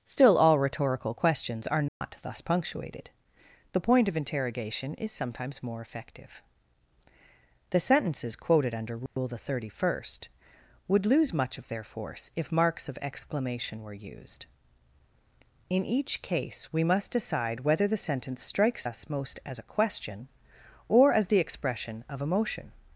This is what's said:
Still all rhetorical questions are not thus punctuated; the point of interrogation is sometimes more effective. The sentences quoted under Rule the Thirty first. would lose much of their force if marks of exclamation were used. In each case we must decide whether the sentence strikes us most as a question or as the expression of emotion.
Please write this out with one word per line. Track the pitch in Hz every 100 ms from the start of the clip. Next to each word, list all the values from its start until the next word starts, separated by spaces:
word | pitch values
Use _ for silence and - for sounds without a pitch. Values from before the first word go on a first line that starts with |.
Still | - - 254 180
all | 160 151
rhetorical | 139 - 139 127 113
questions | 117 170 151 - 113 -
are | 151
not | 143 _ 139 -
thus | - 110
punctuated; | - 175 165 - - - - _ _ _ - - _
the | 185
point | 220 247 202
of | 160
interrogation | 143 143 127 120 107 - 135
is | - 220
sometimes | - 123 117 131 139
more | 123 117
effective. | 113 117 - - - - _ _ _ _ _ _ _ _ _ _ _ _ _
The | 180
sentences | - 277 - 143 117
quoted | - - 160 131
under | 113 110 117
Rule | 127 131 127
the | 117
Thirty | - 131 110 -
first. | 180 - - - - _ _ - _ _ -
would | 196 202
lose | 294 302
much | 156 127 -
of | -
their | 113
force | 110 - 104 - -
if | - 156
marks | 160 165 160 -
of | 123
exclamation | 143 - - 147 127 120 - 110
were | 107
used. | 101 101 58 - - - _ _ _ _ _ _ _ _ _ - _ _
In | 185 -
each | 254 277 -
case | - 165 123 - -
we | 160
must | 165 190 -
decide | 240 - 143 117 117
whether | 135 156 202
the | 208
sentence | - 135 135 127
strikes | - - 220 -
us | 120 117 -
most | 143 135 -
as | - 127
a | -
question | - 214 - - 101 - _ _ - - - -
or | 226 277
as | 214 196
the | 202
expression | - - 135 120 - 110 -
of | 135
emotion. | 147 190 220 - - - -